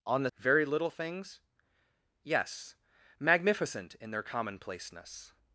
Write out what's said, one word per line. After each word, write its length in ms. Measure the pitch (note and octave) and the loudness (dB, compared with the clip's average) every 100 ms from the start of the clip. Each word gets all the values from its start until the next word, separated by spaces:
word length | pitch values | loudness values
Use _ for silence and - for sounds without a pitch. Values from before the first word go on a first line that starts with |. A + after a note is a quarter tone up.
On 180 | - C3 | 0 0
the. 80 | C3 | 0
Very 300 | _ B2 D3+ | _ 4 4
little 260 | D3 D3+ E3 | 4 0 -2
things? 500 | - E3 F3+ F#3+ - _ _ _ _ _ _ _ _ | -6 -8 -8 -12 -18 _ _ _ _ _ _ _ _
Yes. 520 | C#3+ D3 - - - _ _ _ _ _ | 0 0 0 -10 -16 _ _ _ _ _
Magnificent 760 | D3 E3+ F#3 G#3 D#3+ A2 F2 | 4 6 6 2 -2 -4 -12
in 160 | - A2+ | -14 -6
their 120 | G#2+ | -6
commonplaceness. 1080 | - B2 A2 G2 - F2+ - F2 - - - _ _ | -4 -4 -4 -6 -10 -10 -12 -16 -18 -18 -20 _ _